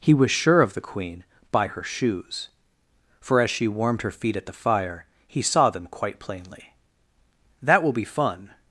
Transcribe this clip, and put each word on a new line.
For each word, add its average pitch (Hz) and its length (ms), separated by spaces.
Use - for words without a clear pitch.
He 151 140
was 135 160
sure 170 300
of 110 120
the - 80
queen 87 420
by 107 160
her 87 160
shoes, - 680
for 127 200
as 117 120
she - 160
warmed 110 340
her 104 100
feet 110 240
at 95 120
the 90 60
fire, 92 520
he 131 160
saw 143 260
them 87 180
quite - 320
plainly. 92 540
'That 165 220
will 151 100
be 113 120
fun!' 101 460